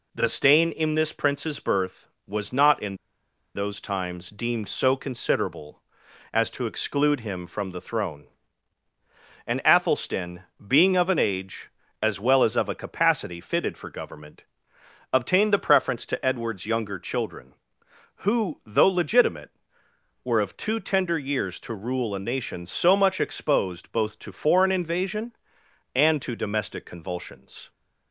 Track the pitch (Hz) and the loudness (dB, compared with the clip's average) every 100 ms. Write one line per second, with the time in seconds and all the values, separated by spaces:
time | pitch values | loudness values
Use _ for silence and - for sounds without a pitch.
0 | _ - 117 - 135 151 165 - 156 156 | _ -2 -2 2 4 4 2 0 0 0
1 | 151 - 143 143 160 143 120 98 92 - | -2 0 -2 0 -6 -4 0 0 0 -6
2 | _ _ - 104 101 127 147 - 104 98 | _ _ -6 -4 -2 4 4 4 -2 -6
3 | _ _ _ _ _ 101 101 101 - 98 | _ _ _ _ _ -4 -4 -4 -4 -2
4 | 90 90 90 104 120 120 104 - 131 131 | -2 -6 -10 -6 -4 -2 -4 0 2 2
5 | - 123 - 131 98 80 76 - _ _ | -4 -6 -2 0 0 -4 -14 -16 _ _
6 | _ - - 113 113 - 117 - - 143 | _ -20 -2 0 0 -2 -4 -4 -4 0
7 | 147 139 110 90 87 - 95 87 - 113 | 2 2 -2 -6 -6 -6 -4 -6 -4 -2
8 | 95 73 73 _ _ _ _ _ _ _ | -2 -6 -18 _ _ _ _ _ _ _
9 | _ _ - - - 123 156 175 180 147 | _ _ -20 -16 -6 0 4 4 4 0
10 | - 101 87 87 - _ 101 135 185 185 | 0 -4 -4 -10 -16 _ 2 4 6 4
11 | 175 170 110 95 95 - - _ _ _ | 2 2 2 0 -6 -14 -16 _ _ _
12 | 110 92 113 135 117 113 104 95 104 - | -2 0 2 4 4 2 0 -4 -8 0
13 | 165 156 90 87 - 170 120 85 85 82 | 2 2 -4 -10 -4 -2 -2 -6 -10 -8
14 | 80 76 73 - _ _ _ _ - - | -8 -10 -14 -18 _ _ _ _ -20 -20
15 | _ 131 123 185 214 196 - 143 - 120 | _ 0 2 2 4 2 6 4 4 -6
16 | - - 131 127 117 98 107 113 101 95 | -4 -2 -2 0 -4 -4 -2 -2 -2 -8
17 | - 127 107 78 64 _ _ _ _ - | -4 -2 -2 -6 -16 _ _ _ _ -20
18 | _ _ 196 240 196 - 110 107 185 180 | _ _ 0 2 0 -6 -2 4 4 4
19 | 160 240 127 80 73 _ _ _ _ _ | 2 4 2 -2 -14 _ _ _ _ _
20 | _ _ 123 113 101 - - 220 - 190 | _ _ 0 2 0 -4 -4 -4 0 0
21 | 185 160 135 139 95 - - 107 113 131 | 0 -4 -2 -2 -2 -6 -8 -8 -4 -2
22 | 117 98 101 131 - 90 87 - 170 202 | -2 -2 -4 -4 -6 -8 -8 2 4 6
23 | 190 - 147 - - 139 98 87 - 117 | 2 2 -4 -4 0 0 0 -6 -4 -2
24 | 107 - - - 151 180 190 185 160 175 | -2 -4 -14 -2 2 4 4 0 -2 -4
25 | 190 208 233 _ _ _ _ _ _ 127 | -2 -4 -8 _ _ _ _ _ _ 2
26 | 156 156 135 107 104 107 101 - - 87 | 4 2 -2 -4 -2 -2 -4 -10 -8 -10
27 | 82 90 - 65 69 - - _ _ _ | -4 -6 -6 -16 -18 -18 -18 _ _ _
28 | _ | _